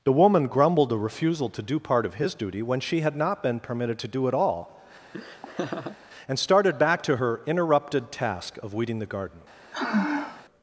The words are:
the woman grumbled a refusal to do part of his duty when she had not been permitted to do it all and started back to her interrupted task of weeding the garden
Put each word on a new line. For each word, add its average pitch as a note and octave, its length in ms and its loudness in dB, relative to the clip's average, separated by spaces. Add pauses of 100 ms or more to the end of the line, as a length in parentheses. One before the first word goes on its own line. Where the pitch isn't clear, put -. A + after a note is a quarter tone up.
the C3+ 100 4
woman E3+ 340 6
grumbled C#3+ 440 4
a A2+ 60 0
refusal C#3 520 -2
to - 120 -8
do G#2+ 180 -4
part A#2 260 2
of F2+ 100 -6
his E3 180 -2
duty G2 280 -6
when B2 180 -2
she E3 220 -2
had D3+ 140 0
not D#3 280 -2
been A#2+ 160 0
permitted A#2+ 400 -4
to - 80 -10
do C3 200 -2
it B2 60 0
all C3 480 -2 (1500)
and C3+ 120 -4
started F#3+ 380 4
back D#3+ 260 4
to C#3 140 2
her A#2 300 0
interrupted D3 680 2
task G2 500 -6
of G2+ 120 -10
weeding A2+ 260 -2
the G#2 60 -4
garden F#2+ 340 -8 (1200)